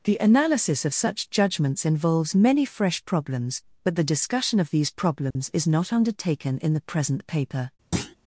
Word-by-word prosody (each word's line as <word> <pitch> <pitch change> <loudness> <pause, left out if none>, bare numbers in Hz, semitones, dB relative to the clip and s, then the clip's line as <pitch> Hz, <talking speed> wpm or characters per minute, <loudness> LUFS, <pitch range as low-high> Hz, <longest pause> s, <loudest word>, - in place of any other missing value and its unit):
The 210 -1 +1
analysis 225 - +4
of 150 -3 -1
such 220 +7 -1
judgments 170 -10 +1
involves 160 0 +1
many 255 +9 +5
fresh 200 -9 -2
problems, 130 -7 -3 0.2
but 180 -2 -1
the 170 - +2
discussion 215 - +1
of 160 -3 -2
these 150 -3 +1
problems 135 -6 -3
is 170 -1 -1
not 165 +6 +1
undertaken 180 - -1
in 155 -1 -1
the 155 - 0
present 145 -4 -3
paper. 135 -4 -4
165 Hz, 160 wpm, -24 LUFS, 145-205 Hz, 0.2 s, many